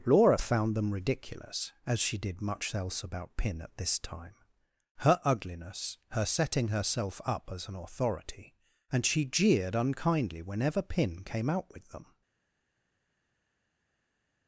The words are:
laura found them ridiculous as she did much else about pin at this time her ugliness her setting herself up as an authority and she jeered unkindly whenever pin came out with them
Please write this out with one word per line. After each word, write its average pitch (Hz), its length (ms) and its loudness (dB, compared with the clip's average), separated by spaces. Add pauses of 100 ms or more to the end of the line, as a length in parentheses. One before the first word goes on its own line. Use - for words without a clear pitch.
laura 156 320 8
found 110 380 0
them 107 160 0
ridiculous - 800 -4 (140)
as 120 140 0
she - 180 2
did 92 240 -6
much 101 320 -4
else 92 300 -2
about 90 340 -8
pin 82 240 0
at - 160 -14
this - 220 2
time 82 360 -10 (640)
her 175 260 4
ugliness 90 760 -2 (120)
her 107 160 0
setting 135 440 2
herself 104 560 0
up - 260 -4
as 92 160 -8
an 98 80 -10
authority - 800 -6 (360)
and - 140 2
she 151 200 2
jeered 127 500 2
unkindly 123 680 0
whenever 113 400 -2
pin 95 420 -2
came 113 260 -2
out 185 240 -4
with - 160 -20
them - 260 -16 (2250)